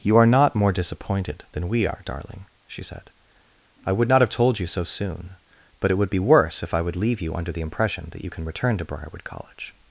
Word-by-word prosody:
"You 110 +2 +5
are 115 - +9
not 130 +3 +6
more 100 -1 +3
disappointed 95 +1 -3
than 90 - -5
we 115 +1 +1
are, - - -5
darling," 95 - -10 0.2
she - - -12
said. - - -8 0.7
"I - - -1
would 115 +5 +2
not 130 +1 +6
have 125 - +4
told 120 -2 +2
you 90 - -3
so 85 +1 -1
soon, 90 +1 -4 0.4
but 95 - +1
it 95 - +2
would 100 -1 +1
be 95 -1 0
worse 95 - +5
if - - -8
I 85 - +2
would 85 +1 -4
leave 110 +4 -1
you 80 -1 -4
under 85 0 -4
the 85 - -6
impression 80 -1 -3
that - - -13
you - - -8
can 80 - -9
return 105 +7 -1
to 85 - -5
Briarwood 75 +1 -11
College. - - -13
95 Hz, 235 wpm, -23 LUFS, 85-115 Hz, 0.7 s, are